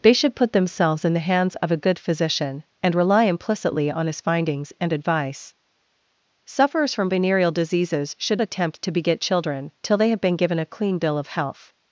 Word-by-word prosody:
They 220 Hz, +2 st, +9 dB
should 265 Hz, +1 st, +2 dB
put 245 Hz, -3 st, +1 dB
themselves 175 Hz, -4 st, +1 dB
in 170 Hz, -, +3 dB
the 170 Hz, -, +1 dB
hands 185 Hz, +2 st, +1 dB
of 175 Hz, -, -3 dB
a 170 Hz, -, +3 dB
good 180 Hz, +4 st, +1 dB
physician 155 Hz, -4 st, -1 dB, 0.2 s
and 180 Hz, -2 st, +2 dB
rely 200 Hz, +6 st, +5 dB
implicitly 170 Hz, -5 st, -1 dB
on 165 Hz, +2 st, -2 dB
his 155 Hz, 0 st, -5 dB
findings 155 Hz, -4 st, -2 dB
and 175 Hz, -1 st, -2 dB
advice. 150 Hz, -3 st, -2 dB, 0.9 s
Sufferers 285 Hz, 0 st, +2 dB
from 200 Hz, -4 st, -1 dB
venereal 185 Hz, -1 st, +3 dB
diseases 165 Hz, -3 st, -1 dB
should 215 Hz, +1 st, 0 dB
attempt 175 Hz, -7 st, -2 dB
to 190 Hz, -, -3 dB
beget 170 Hz, -1 st, 0 dB
children 150 Hz, -7 st, -1 dB
till 210 Hz, -, +2 dB
they 220 Hz, +2 st, +3 dB
have 225 Hz, -, -1 dB
been 180 Hz, -2 st, +1 dB
given 175 Hz, -1 st, +1 dB
a 160 Hz, -, -1 dB
clean 195 Hz, +2 st, -3 dB
bill 155 Hz, -3 st, 0 dB
of 145 Hz, -, -6 dB
health. 150 Hz, -5 st, -6 dB
175 Hz, 190 wpm, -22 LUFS, 160-190 Hz, 0.9 s, They